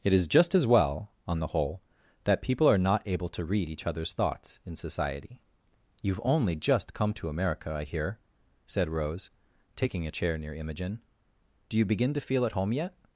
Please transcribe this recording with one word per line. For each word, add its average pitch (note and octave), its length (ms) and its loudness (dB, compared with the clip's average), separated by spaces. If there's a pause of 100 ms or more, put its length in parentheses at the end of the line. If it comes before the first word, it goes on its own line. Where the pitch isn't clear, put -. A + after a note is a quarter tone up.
It F#2+ 100 4
is F#2 140 4
just E3 280 4
as E3+ 100 4
well, G2+ 460 2 (160)
on E2+ 120 0
the D#2+ 80 -2
whole, D#2 340 -2 (420)
that G2+ 180 2
people B2+ 260 2
are A2+ 100 6
not F#2+ 300 2
able F2+ 220 -2
to - 160 -4
read F2+ 240 0
each D#2+ 160 -10
other's E2 280 -4
thoughts - 520 -4
in E2 100 -8
society. D2 680 -6 (580)
"You've F#2+ 220 0
only B2 320 2
just B2 380 0
come G#2+ 220 0
to - 140 -6
America, E2 420 -2
I D2+ 120 -4
hear," D#2 360 -4 (460)
said F2+ 240 0
Rose, D#2+ 400 -4 (460)
taking F2+ 320 -2
a D#2 40 -4
chair E2 260 -2
near D2+ 160 -8
Imogen. D#2+ 480 -6 (680)
"Do A2 80 0
you A2 80 4
begin A2 280 0
to C#3+ 80 -2
feel B2+ 240 0
at A2 80 -4
home G2 200 0
yet?" D#3+ 220 -4 (200)